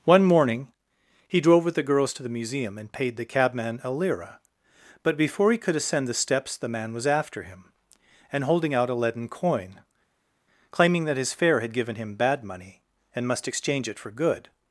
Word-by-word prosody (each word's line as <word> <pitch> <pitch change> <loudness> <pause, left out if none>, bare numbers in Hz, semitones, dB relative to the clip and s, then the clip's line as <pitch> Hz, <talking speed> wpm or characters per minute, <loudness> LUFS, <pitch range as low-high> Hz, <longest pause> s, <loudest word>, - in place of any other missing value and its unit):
One 185 +4 +8
morning 140 -8 +4 0.6
he 180 - +2
drove 170 0 +7
with 170 0 -2
the 155 - +1
girls 140 -2 +2
to 140 - -12
the 125 - -7
museum 115 -2 -5
and 105 0 -14
paid 125 -2 -4
the 120 - -6
cabman 120 -3 0
a 125 - -4
lira, 165 +9 -3 0.6
but 160 -1 +2
before 155 +8 +3
he 235 - +1
could 185 -6 -1
ascend 150 -2 0
the 120 - -4
steps 135 +3 0
the - - -6
man 115 -1 -6
was 115 +3 -6
after 150 +1 0
him 95 0 -19 0.7
and 140 -1 -1
holding 160 +1 +1
out 125 0 +2
a 125 - -2
leaden 115 0 -2
coin, 115 - -3 0.9
claiming 175 -2 +4
that 150 -3 -1
his 130 -1 -1
fare 165 -8 +3
had 115 0 -6
given 120 -2 -3
him 110 -2 -9
bad 125 +2 +1
money 95 0 -15 0.3
and 125 0 -3
must 125 - -2
exchange 140 -5 -2
it 110 - -9
for - - -12
good. - - -2
130 Hz, 200 wpm, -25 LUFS, 115-155 Hz, 0.9 s, One